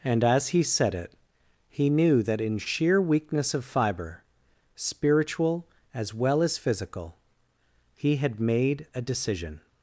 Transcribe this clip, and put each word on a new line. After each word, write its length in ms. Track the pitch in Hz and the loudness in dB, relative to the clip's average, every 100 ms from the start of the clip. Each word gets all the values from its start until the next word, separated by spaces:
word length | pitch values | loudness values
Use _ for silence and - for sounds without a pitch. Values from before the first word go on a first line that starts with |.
And 200 | 135 117 | 0 2
as 260 | 120 131 - | 4 2 2
he 140 | 175 | 0
said 320 | 151 - 117 | 0 0 0
it, 180 | 90 85 _ _ _ _ _ _ | -2 -10 _ _ _ _ _ _
he 220 | - 143 | -2 2
knew 320 | 147 170 131 | 4 4 4
that 180 | 104 110 | 2 -2
in 180 | 110 107 | -2 -4
sheer 420 | - - 165 190 | -4 -2 2 2
weakness 540 | 180 156 156 151 139 | 2 0 0 -4 -2
of 100 | 143 | -4
fiber, 600 | 123 135 110 87 82 82 _ _ _ _ _ | -2 0 0 0 -8 -12 _ _ _ _ _
spiritual 920 | - - - 147 151 151 - 165 170 - _ _ | -8 -8 -2 2 4 2 -2 -2 -2 -8 _ _
as 200 | 123 104 | -8 -6
well 280 | 110 127 147 | -2 0 2
as 160 | 165 - | 0 0
physical, 600 | 135 104 98 98 82 - _ _ _ _ _ _ _ | -2 -2 -4 -8 -12 -14 _ _ _ _ _ _ _
he 220 | _ 147 143 | _ -2 0
had 240 | 139 107 | -2 0
made 460 | 113 117 131 143 151 | 0 2 0 -2 -6
a 60 | 127 | -8
decision. 600 | 123 120 - 92 82 76 _ _ | -6 -4 -4 -4 -6 -12 _ _